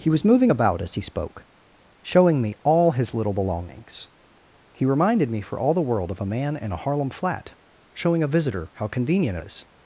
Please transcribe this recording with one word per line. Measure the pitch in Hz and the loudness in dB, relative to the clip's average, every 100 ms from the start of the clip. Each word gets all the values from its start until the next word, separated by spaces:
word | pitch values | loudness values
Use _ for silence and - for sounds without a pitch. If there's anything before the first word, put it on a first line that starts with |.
He | 160 | 2
was | 156 | 2
moving | 208 254 254 | 4 6 4
about | 120 110 87 | 4 2 0
as | 90 | -4
he | - | -4
spoke, | - - 80 - - _ _ _ _ _ | -4 -6 -8 -10 -20 _ _ _ _ _
showing | - 180 180 147 | 0 4 4 4
me | 110 104 | 0 -2
all | 143 165 170 | 2 4 4
his | 123 117 | 2 -2
little | 117 107 | -2 -2
belongings. | 98 95 85 87 67 - - - _ _ _ _ _ _ | 0 -2 -2 -6 -16 -14 -14 -14 _ _ _ _ _ _
He | - | -2
reminded | 131 135 190 240 131 | 0 2 2 2 0
me | 110 | -2
for | 95 104 | -6 -4
all | 135 | 0
the | 175 139 | 0 0
world | 113 90 | -2 -2
of | 92 | -4
a | 101 | -4
man | 113 143 | -2 -4
in | 151 107 | -6 -6
a | 82 | -6
Harlem | 139 143 135 | -4 -2 -4
flat, | - 185 - - - _ _ _ | -4 -6 -6 -12 -20 _ _ _
showing | - 170 170 | -4 0 2
a | 151 | 2
visitor | 160 143 95 78 | 2 0 -4 -8
how | - 107 | -8 -4
convenient | 127 123 190 139 87 | -2 0 0 0 -4
it | |
is. | - - - _ | -8 -12 -12 _